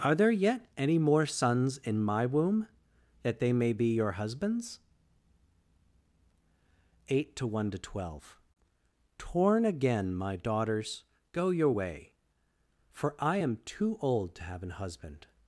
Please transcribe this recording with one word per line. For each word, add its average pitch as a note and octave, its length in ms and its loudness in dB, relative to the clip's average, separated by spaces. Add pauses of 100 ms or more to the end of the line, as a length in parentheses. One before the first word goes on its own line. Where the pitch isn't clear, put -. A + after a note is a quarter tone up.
are D3 140 4
there G#3+ 160 4
yet A3 340 0 (120)
any D3 200 2
more D#3 280 6
sons B2+ 580 2
in G#2+ 200 0
my G#2+ 220 2
womb, F3 420 2 (540)
that A#2 180 -2
they B2 140 2
may A#2+ 180 2
be A2+ 220 0
your G#2+ 200 2
husbands? C#3+ 680 -4 (2250)
Eight C#3 300 -2
to C3 100 -4
one G#2+ 240 -2
to F#2 80 -8
twelve E2+ 580 -10 (800)
Torn G#3 480 2
again, B2 500 0
my F#2+ 200 -4
daughters, A2 680 -2 (280)
go F3+ 180 -2
your D#3+ 220 2
way; F#2+ 460 -4 (800)
for - 260 -4
I D#3+ 200 0
am C3+ 280 0
too G#3+ 360 -4
old A2 360 -2
to E2 80 -12
have F2 200 -10
an F#2 80 -8
husband. E2+ 580 -12 (200)